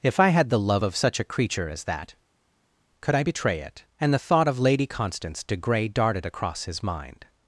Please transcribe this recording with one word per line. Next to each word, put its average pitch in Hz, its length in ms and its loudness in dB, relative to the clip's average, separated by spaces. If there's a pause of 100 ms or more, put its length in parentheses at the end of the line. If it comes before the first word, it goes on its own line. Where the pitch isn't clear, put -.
If - 180 2
I 190 100 6
had 165 200 4
the 117 100 2
love 101 240 2
of 98 140 -2
such - 240 0
a 117 60 -2
creature 98 440 -2
as 76 140 -10
that, 78 320 -8 (840)
could 143 140 0
I 139 80 2
betray 127 400 -2
it?" - 240 -16 (160)
and 147 140 4
the 135 40 2
thought 160 300 4
of 131 100 -2
Lady 131 280 4
Constance - 580 -6
de 101 140 -4
Grey 110 300 0
darted 104 360 0
across - 400 -6
his 90 180 -8
mind. 76 440 -8 (220)